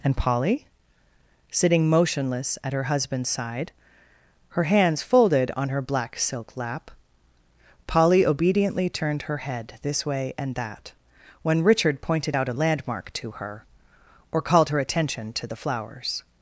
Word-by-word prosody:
And 135 -2 +1
Polly? 130 - 0 0.9
Sitting 170 -3 +4
motionless 140 -6 +1
at 135 -1 -5
her 135 0 -1
husband's 135 -2 -1
side, 120 0 -3 0.8
her 175 - 0
hands 175 -4 +4
folded 200 - +4
on 135 +1 -2
her 140 +1 -2
black 130 -3 -4
silk 120 -2 -2
lap, 120 -1 -7 1.0
Polly 170 +3 +5
obediently 185 +3 +2
turned 150 -3 -3
her 150 -2 -4
head 125 -5 -8
this 145 +3 -1
way 135 -3 -3
and 135 -4 -5
that, 115 -4 -8 0.5
when 160 0 +1
Richard 175 -9 +4
pointed 155 -3 -1
out 130 -1 0
a - - -3
landmark 145 -3 -2
to 115 - -6
her, 105 +1 -11 0.7
or 160 - 0
called 165 -3 +5
her 150 -1 +1
attention 135 -7 -2
to - - -4
the - - -8
flowers. - - -5
145 Hz, 145 wpm, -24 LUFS, 130-165 Hz, 1.0 s, Polly